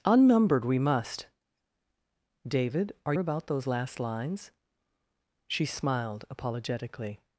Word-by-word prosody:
"Unnumbered 225 - +7
we 130 +1 +2
must" 130 -4 0 1.2
"David, 140 - 0
are 145 - 0
about 160 -3 -2
those 140 -3 -2
last 125 0 -3
lines?" 125 - -5 1.0
She 160 - 0
smiled 120 -7 -3
apologetically. 120 -4 -6
130 Hz, 100 wpm, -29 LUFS, 120-155 Hz, 1.2 s, Unnumbered